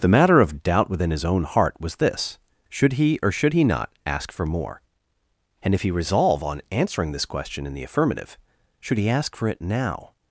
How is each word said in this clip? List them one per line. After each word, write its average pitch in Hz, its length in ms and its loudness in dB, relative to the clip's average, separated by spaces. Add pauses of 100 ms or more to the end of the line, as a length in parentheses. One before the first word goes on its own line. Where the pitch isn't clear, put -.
The 92 60 4
matter 156 320 8
of 76 240 2
doubt 90 260 2
within 87 220 -2
his 78 120 -2
own 87 200 2
heart 85 360 0
was - 180 -8
this. - 420 -2 (300)
Should 139 240 0
he 151 280 0
or 101 100 2
should - 220 0
he 170 100 4
not 80 280 0 (120)
ask 73 280 -6
for 82 160 -4
more; 78 340 -6 (800)
and 98 140 2
if - 80 -2
he 98 80 0
resolve 87 520 0
on 73 280 -8
answering 101 400 -2
this 69 140 -6
question 71 420 -8
in 69 80 -10
the 67 80 -10
affirmative, - 520 -2 (440)
should - 180 -4
he 104 100 0
ask 131 280 -2
for 113 120 -2
it - 140 -4
now? 104 520 -4 (160)